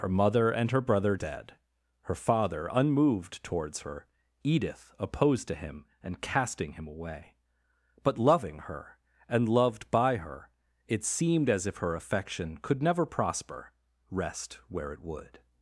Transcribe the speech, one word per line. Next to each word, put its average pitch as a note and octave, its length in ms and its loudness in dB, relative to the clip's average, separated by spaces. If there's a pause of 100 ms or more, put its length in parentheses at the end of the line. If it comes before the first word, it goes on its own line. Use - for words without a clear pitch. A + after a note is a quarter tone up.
Her G2 80 -2
mother G#2 400 4
and A#2 220 0
her C3 100 2
brother G2+ 340 2
dead, D#2+ 440 -8 (460)
her - 120 -2
father F2 560 0
unmoved C3+ 720 2
towards D2+ 380 -4
her, D2 260 -12 (380)
Edith C#3 520 -2
opposed - 520 2
to E2 60 -4
him D2+ 320 -12 (140)
and F2+ 200 -8
casting A2+ 500 -2
him D#2 160 -12
away, D#2+ 480 -12 (680)
but C3+ 160 0
loving A2+ 420 2
her, - 380 -12 (300)
and A#2 220 2
loved A#2+ 420 4
by B2 240 4
her, D#2+ 360 -10 (360)
it A2 160 0
seemed E3 460 2
as G2 160 2
if G2 140 -4
her E2+ 160 0
affection E2+ 680 -4
could C3+ 200 0
never E3+ 240 2
prosper, - 680 -4 (360)
rest F2 440 -4 (160)
where D2 240 -6
it D2 80 -12
would. - 400 -12 (220)